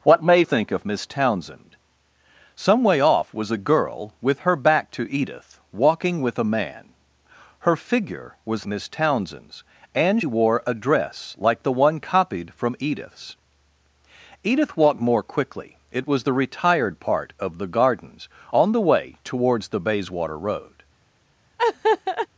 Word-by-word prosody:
What - - +7
made 175 0 +6
think 115 -10 0
of - - -3
Miss 105 -2 -4
Townsend? 120 - -3 0.8
Some 210 +7 +3
way 190 -9 +5
off 140 - +3
was 110 -1 -5
a 110 -4 -4
girl, 110 -8 0
with 140 +2 0
her 180 0 +2
back 155 +3 +3
to 120 - -6
Edith, 140 -1 -6
walking 160 - +2
with 120 -2 -2
a 110 - 0
man. 110 -1 -4 0.7
Her 170 -1 +2
figure 240 +3 -4
was 110 -2 -5
Miss 105 -1 -5
Townsend's, 145 - -3 0.3
and 200 +7 +3
wore 115 +1 +2
a 125 - 0
dress 110 -3 -2
like 115 +3 +1
the 135 - 0
one 145 +5 +3
copied 165 - 0
from 120 +1 -4
Edith's. 145 +2 -7 1.1
Edith 270 - +1
walked 150 -5 +4
more 120 0 +2
quickly, - - -6
it 130 +3 -5
was 140 -4 0
the 135 - 0
retired 160 +7 +1
part - - -2
of 95 -4 -7
the 100 - -5
gardens 85 - 0 0.2
on 210 +7 +4
the 235 - +2
way 170 - +2
towards 125 -5 -1
the - - -3
Bayswater 90 -7 -3
Road. 105 +4 -7
130 Hz, 145 wpm, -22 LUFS, 110-160 Hz, 1.1 s, What